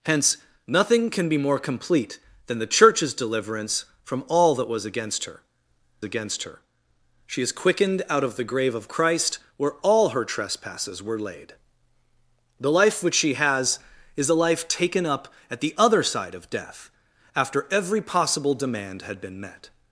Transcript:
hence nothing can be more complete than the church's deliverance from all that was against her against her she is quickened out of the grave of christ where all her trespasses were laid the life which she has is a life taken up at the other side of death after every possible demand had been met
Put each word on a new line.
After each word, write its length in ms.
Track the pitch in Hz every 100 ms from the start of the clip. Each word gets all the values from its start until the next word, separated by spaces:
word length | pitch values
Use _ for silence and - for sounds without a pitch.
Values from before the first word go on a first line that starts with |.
hence 320 | - 156 139 - _ _ -
nothing 440 | 160 202 233 233
can 180 | 202 170
be 80 | 151
more 220 | 139 135
complete 600 | - 120 - 165 107 - _ - -
than 120 | 117
the 80 | 110
church's 460 | - 220 - 151
deliverance 720 | - 117 110 107 110 107 - - _
from 200 | - 131 143
all 280 | 170 170
that 140 | 131 117
was 160 | 113
against 400 | 104 110 110 -
her 160 | - 73 _ _ _ _ _ _
against 400 | 107 113 107 -
her 160 | - 80 _ _ _ _ _ _ _
she 160 | -
is 100 | 123
quickened 500 | - 190 180 196 190 -
out 160 | 147
of 120 | 131 113
the 80 |
grave 300 | 113 131 131
of 140 | 113 107
christ 500 | - 160 165 - - _ _
where 160 | 143 -
all 280 | 190 220 185
her 140 | 123
trespasses 800 | 110 - 101 - 101 90 - 92
were 160 | 101 113
laid 360 | 101 82 - - _ _ _ _ _ _ _ _ _ _
the 120 | 135
life 300 | 165 214 208
which 140 | 175 -
she 180 | 160
has 440 | 135 147 131 127 - - - - -
is 140 | 139
a 40 |
life 340 | 165 170 165 -
taken 360 | - 175 190 170
up 220 | 139 - - _
at 100 | 120
the 140 | 151 170
other 260 | 226 208
side 320 | - 117 90
of 160 | 90 -
death 400 | 110 85 - - _ _ _ _ 147
after 300 | 131 139 -
every 300 | 196 180 214
possible 540 | - 180 156 156 143
demand 480 | 139 135 110 98 95
had 180 | - 98
been 200 | 95 95
met 300 | 98 - - _ _